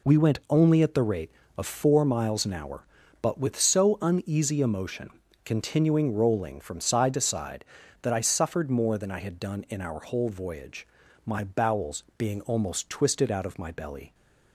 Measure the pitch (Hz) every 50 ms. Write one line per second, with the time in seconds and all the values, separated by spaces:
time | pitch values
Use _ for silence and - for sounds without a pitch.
0 | _ 139 147 151 156 156 135 - _ _ 147 151 165 165 160 160 156 151 - 143
1 | 123 107 98 82 80 - _ _ _ _ _ - 85 - - - - 151 147 151
2 | 151 143 123 117 113 110 107 104 - 104 90 80 73 71 69 69 - _ _ _
3 | _ _ _ _ - 117 - 175 131 127 - - - - - 185 190 208 214 -
4 | 156 165 175 180 - - 151 151 156 135 151 143 135 120 104 95 95 87 - -
5 | - - - - _ _ _ _ _ - 113 110 - - - 156 156 156 151 151
6 | 151 135 104 104 113 117 113 101 90 71 67 69 - - 90 82 - - - 117
7 | 127 131 131 143 - - - 85 73 69 69 - - _ - - - - _ _
8 | - 123 117 113 110 - - - 165 - - 175 165 135 127 117 113 113 110 101
9 | 104 98 95 87 90 101 87 87 - 98 101 101 - _ 110 95 90 82 80 78
10 | - - - 123 120 117 101 92 92 90 82 71 65 - - - - _ _ _
11 | _ - - _ _ 110 110 107 104 98 - - 113 113 110 104 85 73 67 -
12 | _ _ _ _ 117 107 104 104 - - 117 113 104 92 80 - - _ - -
13 | 143 139 - - 139 113 104 95 92 95 - - 85 80 78 - 76 73 69 67
14 | - - _ _ _ _ _ _ _ _